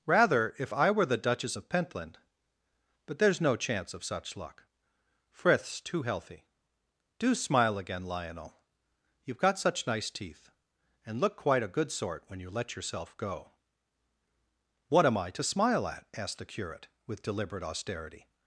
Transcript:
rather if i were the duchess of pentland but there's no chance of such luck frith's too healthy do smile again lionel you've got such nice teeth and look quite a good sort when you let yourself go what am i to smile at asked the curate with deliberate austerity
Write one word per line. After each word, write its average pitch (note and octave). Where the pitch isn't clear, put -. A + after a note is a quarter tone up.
rather D#3
if C3
i D3+
were G#3
the B2+
duchess B2
of G2+
pentland -
but C#3+
there's F#3+
no C#3+
chance G2+
of F2
such -
luck E2+
frith's -
too E3+
healthy F#2+
do A#3+
smile A2+
again F#2
lionel E2
you've B2
got F#3+
such -
nice A2
teeth -
and A2+
look G3+
quite C3
a G#2+
good D3
sort E2+
when F#2+
you F#2
let A2+
yourself -
go F2+
what E3
am A#2
i F2+
to D3
smile G3
at -
asked G2+
the F#2
curate -
with G#2
deliberate G2+
austerity D#2+